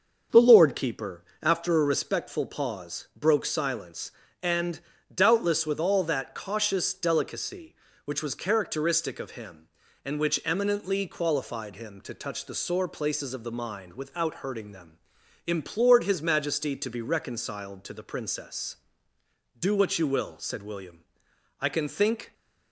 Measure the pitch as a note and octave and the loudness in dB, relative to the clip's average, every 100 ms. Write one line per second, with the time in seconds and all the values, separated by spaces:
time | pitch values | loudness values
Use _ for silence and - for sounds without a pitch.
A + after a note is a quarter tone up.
0 | _ _ _ A#3+ B3 A3 D#3 - B2+ G#2+ | _ _ _ 8 12 12 10 4 -4 -4
1 | G#2 F2 _ _ D3+ D#3+ F3 E3 D3 C3+ | -8 -8 _ _ 0 0 2 2 4 0
2 | - F#3 - D#3+ C3+ - C3+ G2 F2 - | 0 -4 -2 -6 -4 -4 -4 -4 -10 -12
3 | - - D3+ D3 - - C#3 A#2+ F2+ E2+ | -14 0 4 4 2 -2 -2 -4 -8 -12
4 | - _ _ _ F3+ E3+ F3 D3+ - _ | -14 _ _ _ -2 0 -2 -6 -14 _
5 | _ A#2+ G3 A#3 F3 D#3 D#3 D3 F3 G3+ | _ 2 4 6 2 0 -2 -2 2 2
6 | D#3+ C#3 C3 - - G#3 - F#3+ - - | 2 -2 -4 -12 -6 -2 0 -2 -2 -2
7 | E3+ D#3+ C3+ - - G2 - _ _ _ | 2 2 0 -6 -8 -10 -16 _ _ _
8 | - C#3+ D3 - F3+ A3 G#3+ D#3 D#3+ D#3+ | -6 -4 -4 -6 0 0 0 -2 0 0
9 | C#3 A#2+ G#2+ - G#2 D#2+ D#2+ _ _ _ | -2 -8 -10 -10 -12 -14 _ _ _ _
10 | C#3 D3 D3+ - - F3+ G3+ G3+ F#3+ G3 | -8 -2 0 -2 -2 -2 0 -2 -2 -2
11 | G3 - E3 C#3+ - A2+ G#2+ G2+ A2+ G2 | -2 -2 0 0 -2 -8 -8 -10 -12 -12
12 | - A2 C#3 C3 - A#2 - F3+ F3+ - | -14 -10 -8 -8 -8 -8 -2 -2 -2 -2
13 | D3+ C#3+ C3+ B2 A2+ A#2+ A#2 G2+ F#2 G2 | -2 -2 -6 -6 -6 -4 -4 -6 -10 -10
14 | C3+ - C#3 - C#3 A#2+ G#2 F#2+ E2+ D#2+ | -10 -2 -2 -2 -6 -6 -8 -14 -18 -20
15 | _ _ _ _ - E3+ - G#3+ B3 A#3+ | _ _ _ _ -2 -2 -2 2 6 6
16 | F#3 F3 E3 D3+ C#3+ - D3+ C3+ C3 A#2+ | 6 -2 2 0 0 -2 -4 -4 -4 -6
17 | A2+ D#3+ C#3 A#2 - G#2 G2 G2 - G#2+ | -2 -4 -4 -6 -6 -8 -8 -10 -12 -14
18 | - C3+ A2 - G2 - - - _ _ | -8 -8 -6 -8 -10 -10 -10 -12 _ _
19 | _ _ _ _ _ A#2 F#3 G#3 G3 - | _ _ _ _ _ _ 0 2 2 2
20 | D3+ C3+ G2 - - A2+ G2+ G2+ F#2 E2+ | 2 0 -2 -8 -8 -8 -6 -8 -10 -16
21 | _ _ _ _ _ _ C#3+ E3 D3 - | _ _ _ _ _ _ -2 -2 -4 2
22 | G#3+ A3+ - _ _ _ _ | 2 2 -8 _ _ _ _